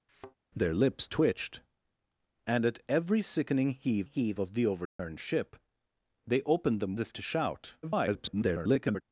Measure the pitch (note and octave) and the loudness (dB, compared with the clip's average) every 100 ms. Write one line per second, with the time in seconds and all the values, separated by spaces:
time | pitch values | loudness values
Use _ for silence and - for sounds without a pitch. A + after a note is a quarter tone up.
0 | _ _ - _ _ G#2+ F2+ E2 C3 - | _ _ -20 _ _ -2 0 2 2 0
1 | - - D#3 - - - _ _ _ _ | -4 2 2 2 -8 -12 _ _ _ _
2 | _ _ _ _ - A#2+ A#2 A2+ - D3 | _ _ _ _ 0 2 2 0 -2 0
3 | E3+ G#3+ G3 - D3 C3+ C3+ C3 C3 G#2+ | 2 0 0 -2 0 2 0 0 0 0
4 | F#2 - A2+ G2+ F#2 A2 A#2 F#2 F2 - | -2 -2 -2 0 -2 0 0 0 -6 -8
5 | E2+ D#2 - D#3+ A2+ - _ _ _ _ | -8 -8 -2 -2 -2 -12 _ _ _ _
6 | _ _ - B2 C#3+ E3 C#3+ A2 G2 G#2 | _ _ -2 0 2 2 2 0 -2 -2
7 | A2+ - - D#3+ B2+ C#2+ - - D#3+ G3 | -4 -6 -4 -2 -2 -4 -14 -14 -4 0
8 | G2+ G#2 - G2+ G#2+ E2+ F#2 C3 B2 G2+ | 0 0 -4 0 0 0 2 2 2 -2
9 | _ | _